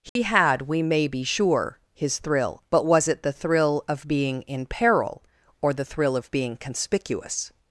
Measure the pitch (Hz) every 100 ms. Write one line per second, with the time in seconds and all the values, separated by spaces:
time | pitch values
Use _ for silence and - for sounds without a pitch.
0 | - 240 220 214 160 131 135 160 160 156
1 | 147 131 127 - 196 139 80 - _ _
2 | 143 - 156 143 110 - _ 165 156 160
3 | 160 147 143 - 165 165 151 147 - 147
4 | 147 143 135 131 - 135 131 - 233 190
5 | 107 - _ _ _ _ 143 139 135 -
6 | 147 127 - 139 123 120 143 - - 202
7 | - 110 - - - _ _